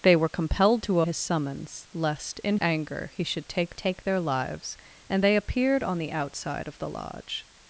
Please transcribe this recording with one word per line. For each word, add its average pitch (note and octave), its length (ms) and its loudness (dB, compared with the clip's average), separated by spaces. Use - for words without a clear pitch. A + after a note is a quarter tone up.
They F3+ 120 10
were D#3+ 140 2
compelled G3+ 540 2
to F3 180 2
his E3 160 0
summons, D3+ 760 -4
lest, D#3 460 -4
in G#3 200 0
anger, D#3+ 560 -2
he F3+ 80 -4
should - 240 -4
take - 300 -4
take - 280 -4
their F#3+ 160 0
lives; D3 580 -4
and F#3+ 140 2
they G#3 140 6
appeared C4 460 2
on F3+ 160 -2
the D#3 140 -4
outside D3 540 -4
of D3+ 120 -14
the D#3 100 -6
lodge. - 580 -8